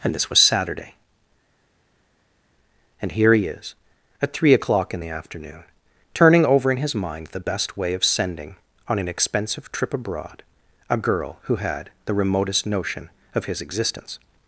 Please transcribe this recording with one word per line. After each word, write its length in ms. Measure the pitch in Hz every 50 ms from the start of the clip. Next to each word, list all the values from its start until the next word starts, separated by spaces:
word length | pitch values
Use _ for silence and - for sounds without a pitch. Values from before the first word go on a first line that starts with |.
| -
And 120 | - 80
this 140 | - - -
was 100 | - -
Saturday, 560 | - - - 101 92 87 85 - - - _ _ _ _ _ _ _ _ _ _ _ _ _ _ _ _ _ _ _ _ _ _ _ _ _ _ _ _ _ _ _ _ _ _ _ _ _ _ _ _ _ _
and 100 | - 90
here 220 | 85 110 110 113 113
he 120 | 110 95
is, 280 | 80 - - - - - _ _ _ _ _ _ _ _ _
at 100 | - 143
three 220 | - - 165 147 135
o'clock 400 | 117 - - 110 98 90 - -
in 80 | 87
the 80 | 85 82
afternoon, 560 | 80 80 - - - 82 78 73 76 82 - _ _ _ _ _ _ _ _ _ _
turning 300 | - 170 160 165 170 160
over 260 | 120 135 139 123 135
in 80 | 131 123
his 160 | 147 143 -
mind 340 | 107 90 82 80 80 80 -
the 80 | - 95
best 400 | 90 - 92 101 - - - 98
way 160 | 92 87 90
of 100 | 92 -
sending 520 | - - - 101 92 85 78 73 80 90 - _ _ _ _ _ -
on 100 | 117 101
an 100 | 92
expensive 640 | 87 85 - - - - 107 104 104 - - - -
trip 220 | - - 131 - -
abroad 480 | 127 117 104 87 78 76 - - - _ _ _ _ _ _ _ _ _ _
a 80 | 120 117
girl 400 | - 117 101 87 76 69 - -
who 140 | - - 123
had 340 | 92 - 85 76 71 - - _ _ _
the 80 | - 104
remotest 520 | 101 98 98 95 98 98 95 98 - -
notion 440 | 107 104 98 87 - - - 73 - _ _ _ _ -
of 120 | 117 -
his 160 | - 90 -
existence. 580 | 80 73 85 104 113 - - - - - - - _ _ _ _ _